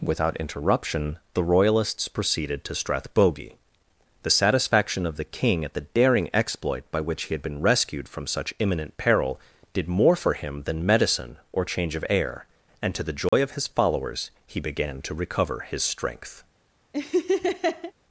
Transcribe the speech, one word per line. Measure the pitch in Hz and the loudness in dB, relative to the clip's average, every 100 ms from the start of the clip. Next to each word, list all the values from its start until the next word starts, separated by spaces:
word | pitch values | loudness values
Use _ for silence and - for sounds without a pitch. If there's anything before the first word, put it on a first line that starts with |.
Without | 78 80 80 - | -2 0 0 0
interruption | 78 - 78 117 - 78 76 80 _ | -6 -2 2 2 0 -2 -2 -6 _
the | - | -2
royalists | 87 90 104 110 107 - - | 4 6 6 4 0 -4 -6
proceeded | - 101 - 71 73 | -4 -2 -2 -2 -4
to | - | -4
Strathbogie. | 78 - 69 - - 95 71 55 - _ _ _ _ _ _ | -6 -2 -4 0 4 4 2 -12 -18 _ _ _ _ _ _
The | - | 0
satisfaction | - 101 123 - 107 - 98 | 4 4 4 4 2 2 -2
of | 87 | -2
the | 76 | -4
king | 78 - 123 87 | -8 0 0 2
at | 76 | -2
the | - 71 | -6 -2
daring | 120 131 117 85 | 2 4 4 2
exploit | - - - 76 65 - | 0 -2 -4 -4 -4 -4
by | 80 | -4
which | 78 80 | -2 -4
he | - | -4
had | 78 | -4
been | 76 71 | -4 0
rescued | 90 120 - 71 - | 2 2 0 -6 -8
from | - | -8
such | 69 - 69 - | -6 -4 -6 -2
imminent | 104 85 78 - | 0 0 -4 -2
peril | 120 107 67 67 - _ _ | 2 4 2 -4 -12 _ _
did | 98 82 | -4 0
more | 90 139 | 4 4
for | 175 - | 4 0
him | 76 76 71 | 0 -4 -6
than | 71 80 | -4 -2
medicine | 90 110 - - 60 - _ | 2 4 4 0 -6 -16 _
or | - | -2
change | 90 - 85 | -2 -2 -2
of | 78 - | -2 0
air, | 101 67 62 - _ _ _ | 0 0 -6 -16 _ _ _
and | 107 | -4
to | - | -2
the | 82 | -4
joy | 73 90 120 | -2 2 2
of | 139 | 2
his | - - | -4 -4
followers | - 101 73 65 58 - _ _ | 2 2 2 -2 -8 -10 _ _
he | - | -6
began | 76 71 73 67 | -4 -4 -4 -6
to | - | -8
recover | 78 87 - 82 57 | -6 -4 -2 -2 -2
his | - - | -6 -4
strength. | - - 62 57 - - - _ _ _ _ 302 277 359 - 370 359 349 339 - 349 _ _ | -4 -4 -6 -6 -16 -20 -20 _ _ _ _ -8 -2 -2 2 0 0 0 -2 -2 -12 _ _